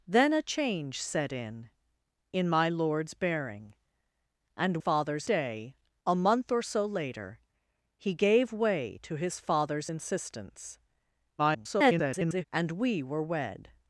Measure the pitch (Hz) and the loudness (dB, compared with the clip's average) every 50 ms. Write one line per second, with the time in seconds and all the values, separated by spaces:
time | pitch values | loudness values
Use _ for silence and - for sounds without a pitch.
0 | _ - 175 233 269 302 311 311 - - - 311 294 254 202 165 147 135 123 - | _ 4 4 6 6 6 4 2 0 0 -2 -2 0 -2 -2 -2 -4 -6 -8 -8
1 | - - - 165 147 131 139 127 117 107 113 113 120 117 _ _ _ _ _ _ | -8 -2 -2 -2 0 0 -4 -6 -6 -8 -10 -12 -14 -16 _ _ _ _ _ _
2 | _ _ _ _ _ _ - 185 180 175 165 160 165 165 170 165 165 156 151 156 | _ _ _ _ _ _ -2 0 2 2 4 4 2 2 2 0 0 2 2 0
3 | 160 156 - _ 190 175 165 156 139 120 104 104 107 104 107 _ _ _ _ _ | -2 -4 -4 _ -2 0 0 -2 -4 -6 -8 -12 -14 -18 -20 _ _ _ _ _
4 | _ _ _ _ _ _ _ _ _ _ _ - 165 190 175 160 - 185 160 151 | _ _ _ _ _ _ _ _ _ _ _ -2 0 0 0 0 0 2 2 2
5 | 147 151 147 151 - - 214 170 143 123 113 110 110 127 - _ _ _ _ _ | 2 0 -4 -4 0 0 0 0 0 -2 -4 -6 -10 -12 -16 _ _ _ _ _
6 | _ 175 180 180 180 196 226 254 254 - 247 233 233 - - 220 208 208 202 180 | _ 0 2 4 4 4 4 4 2 0 -2 -2 -2 -2 -2 0 0 0 -2 -4
7 | 151 131 123 113 101 92 107 - _ _ _ _ _ _ _ _ _ _ _ _ | -4 -4 -6 -8 -10 -12 -14 -18 _ _ _ _ _ _ _ _ _ _ _ _
8 | - 202 180 - 208 202 214 240 254 233 220 208 226 220 196 156 123 104 92 - | -4 -4 0 4 4 6 6 6 4 2 0 0 2 2 2 0 -2 -4 -8 -12
9 | - - 165 147 175 180 - - - - 170 151 151 147 147 151 151 - 165 160 | -8 -8 -4 -2 -2 -4 -4 -6 -2 2 2 2 2 2 -2 -4 -4 -4 -8 -8
10 | - - 196 165 - - - 117 98 - _ - - - - _ _ _ _ _ | -4 -4 -4 -4 -4 -8 -10 -12 -12 -12 _ -16 -18 -18 -18 _ _ _ _ _
11 | _ _ _ _ _ _ _ - 147 151 156 131 107 - - 202 294 247 180 165 | _ _ _ _ _ _ _ 0 2 2 2 0 -4 -4 2 4 4 6 4 4
12 | 151 139 127 190 180 165 156 185 165 _ - 156 170 156 165 185 247 254 220 165 | 0 0 0 0 0 0 0 -2 -4 _ -2 -2 -2 0 -2 -2 -2 0 0 -2
13 | 131 127 143 156 156 156 170 156 135 107 95 - - - - _ _ | -2 -4 -4 -4 -2 -2 -4 -4 -4 -6 -8 -12 -16 -20 -20 _ _